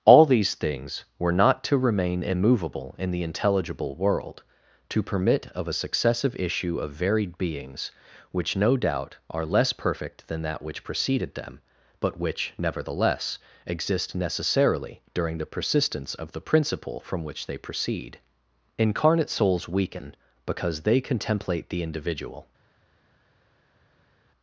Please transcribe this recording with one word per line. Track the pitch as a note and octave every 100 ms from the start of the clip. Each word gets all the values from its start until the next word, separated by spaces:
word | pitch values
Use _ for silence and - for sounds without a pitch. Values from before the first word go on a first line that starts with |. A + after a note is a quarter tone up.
All | - C3
these | D3+ B2 G2
things | - D#2 C#2 C#2+ - - _
were | F2
not | F2+ A2 C3
to | - C#3
remain | B2 G2+ F2+ F2+
immovable | F2 F2+ G#2 A#2+ E2 C#2 C2+ -
in | F#2
the | F2+
intelligible | E2 - G#2 G2 E2+ D#2 D2
world, | C#2+ G2+ E2+ - - _ _ _ _ _
to | A2
permit | G2+ F#2+ G2 C#3 -
of | - E2+
a |
successive | - D#2 - A#2 A#2+ C3 -
issue | F2+ - F2+ D2+
of | D2+
varied | D2 F2+ A2 G2 E2+
beings, | F2+ D2 C2+ C2+ - _ - - -
which | F#2 E2+
no | G2 G#2+ C3
doubt | F#2 C#2 C#2 - _
are | E2
less | D#2+ G2+ B2+
perfect | - F#2 D#2 D2+ - -
than | E2
that | D#2+ D2+
which | D#2 -
preceded | - D#2+ - C3+ D#2+
them, | - - - _ _ _ _
but | G2 E2+
which, | E2+ - - -
nevertheless, | E2+ D#2+ C#2+ D#2 G#2+ C2+ - - _ - -
exist | F2 - F#2 -
necessarily | F2+ F2 - - C#3 C#3 D#2 B1 - _
during | - E2 D#2+
the |
persistence | D#2+ - - D3 - D2+ C#2
of | - D#2+
the | -
Principle | - D#3 D3 E2 - A#1+
from | - F2+
which | D#2 -
they | - C#2
proceed. | - - - G2 A#1 - _ _ _ _ _ -
INCARNATE | A2 G#2 D#3 E3 D3+
SOULS | - G2+ F2+ -
WEAKEN | F#2 F#2+ - C#2+ - _ _ -
BECAUSE | - F2+ D#2
THEY | G#2+ B2+
CONTEMPLATE | - A#2 - G#2 - F2 -
THE | F2
INDIVIDUAL. | E2 D#2 D#2 D2+ C2 C2+ - _ _ _ _ _ _ _ _ _ _ _ _ _ _ _ _ _ _ _